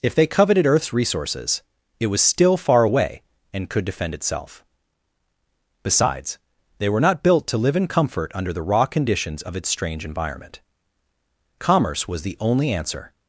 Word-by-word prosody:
If - - -1
they 160 0 +5
coveted 195 +1 +4
Earth's 155 +3 +2
resources, 120 0 -1 0.4
it 115 - -1
was 100 -1 +2
still 180 +1 +5
far 125 -10 +4
away, 110 - 0 0.3
and 95 -2 -7
could - - -2
defend - - -6
itself. - - -6 1.2
Besides, - - +1 0.4
they 100 - -2
were 105 +1 +1
not 175 -1 +3
built 175 -4 +4
to 120 - -1
live 135 +8 +1
in 185 +1 +1
comfort 145 - -2
under 95 -2 -5
the 90 - -6
raw 105 +8 +2
conditions 105 - -2
of - - -11
its - - -4
strange 80 -1 -3
environment. 80 -2 -9 1.0
Commerce - - +1
was 85 -4 -6
the 95 -1 -8
only 125 +6 +1
answer. 80 -6 -6
115 Hz, 165 wpm, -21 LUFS, -, 1.2 s, they